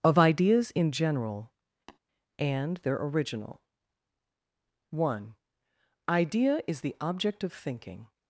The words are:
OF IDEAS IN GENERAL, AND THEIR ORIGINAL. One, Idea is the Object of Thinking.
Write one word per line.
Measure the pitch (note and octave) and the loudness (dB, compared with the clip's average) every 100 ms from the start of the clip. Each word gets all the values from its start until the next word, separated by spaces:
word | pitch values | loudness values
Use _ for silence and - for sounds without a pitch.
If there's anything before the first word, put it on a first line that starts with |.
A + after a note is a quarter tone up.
OF | D#3+ D#3 | 6 6
IDEAS | D#3+ D#3+ F#3 A#3 A#3 | 6 6 4 4 2
IN | F#3+ E3 | 0 0
GENERAL, | C#3 D#3+ C#3+ A2 G#2 A2 _ _ _ - _ _ _ _ - | 0 0 0 -2 -6 -10 _ _ _ -20 _ _ _ _ -4
AND | D3 C3+ D3 F3+ | -2 -2 -4 -4
THEIR | C3+ C3+ | -2 -2
ORIGINAL. | D3 D3+ C#3+ A2+ G#2 - _ _ _ _ _ _ _ _ _ _ _ _ _ | -2 -2 -2 -6 -10 -16 _ _ _ _ _ _ _ _ _ _ _ _ _
One, | D#3 D#3+ G#2+ G#2+ - _ _ _ _ _ _ - | -2 -2 -2 -10 -20 _ _ _ _ _ _ 0
Idea | F3 E3 A3 C4 D4 - | 0 2 2 2 0 -4
is | D#3 | -4
the | D3 - | -6 -4
Object | D#3 F#3 G#3 G3+ | -6 -2 -4 -4
of | F3+ | -8
Thinking. | - - B2 - F#2 A2+ _ | -6 -8 -8 -12 -16 -18 _